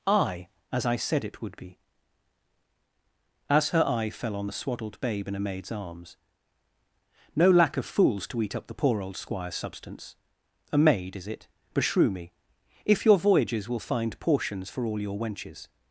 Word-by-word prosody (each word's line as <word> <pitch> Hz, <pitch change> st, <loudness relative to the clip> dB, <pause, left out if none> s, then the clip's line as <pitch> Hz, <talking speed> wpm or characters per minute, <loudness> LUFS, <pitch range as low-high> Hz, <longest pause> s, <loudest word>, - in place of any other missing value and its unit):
Ay! 90 Hz, -, +2 dB, 0.2 s
as 125 Hz, 0 st, -1 dB
I 120 Hz, 0 st, +2 dB
said -, -, 0 dB
it -, -, -9 dB
would -, -, -8 dB
be," 90 Hz, 0 st, -15 dB, 1.7 s
as 150 Hz, +1 st, +5 dB
her 165 Hz, -2 st, +4 dB
eye 115 Hz, -4 st, 0 dB
fell 110 Hz, -1 st, -5 dB
on 100 Hz, 0 st, -4 dB
the 100 Hz, -, -4 dB
swaddled 110 Hz, 0 st, -5 dB
babe 105 Hz, -5 st, -3 dB
in 100 Hz, -, -4 dB
a -, -, -6 dB
maid's 95 Hz, -1 st, -5 dB
arms. 85 Hz, -5 st, -9 dB, 1.2 s
"No 175 Hz, +5 st, +6 dB
lack 175 Hz, -5 st, +6 dB
of -, -, -1 dB
fools 110 Hz, -, +2 dB
to 115 Hz, -2 st, -2 dB
eat 100 Hz, -, -4 dB
up -, -, -6 dB
the -, -, -11 dB
poor 125 Hz, -9 st, +1 dB
old 95 Hz, 0 st, -8 dB
squire's 90 Hz, -2 st, -5 dB
substance. -, -, -8 dB, 0.6 s
A -, -, +1 dB
maid, 115 Hz, -, +4 dB
is 95 Hz, 0 st, -9 dB
it? 110 Hz, -, -8 dB, 0.3 s
Beshrew -, -, +3 dB
me, 90 Hz, -2 st, -8 dB, 0.5 s
if 210 Hz, -2 st, +3 dB
your 210 Hz, -2 st, +9 dB
voyages 160 Hz, -, +2 dB
will 120 Hz, -1 st, -2 dB
find 115 Hz, 0 st, -3 dB
portions 100 Hz, -, -1 dB
for 125 Hz, -, -4 dB
all 105 Hz, -2 st, -2 dB
your 100 Hz, 0 st, -4 dB
wenches! 110 Hz, -3 st, -7 dB
110 Hz, 175 wpm, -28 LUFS, 100-135 Hz, 1.7 s, your